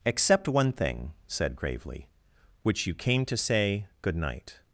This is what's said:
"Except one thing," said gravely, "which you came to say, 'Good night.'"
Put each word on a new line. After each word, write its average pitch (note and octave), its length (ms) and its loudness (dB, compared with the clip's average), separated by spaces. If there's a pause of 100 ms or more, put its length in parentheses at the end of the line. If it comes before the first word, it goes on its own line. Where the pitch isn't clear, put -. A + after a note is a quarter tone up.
"Except F#3+ 420 2
one C3+ 240 4
thing," B1+ 420 -2 (140)
said C#2+ 300 -2
gravely, - 520 -6 (540)
"which - 240 0
you F2+ 80 -2
came B2+ 320 2
to A#2+ 100 -4
say, G#2 500 0 (160)
'Good F2 140 0
night.'" C#2 440 -6 (140)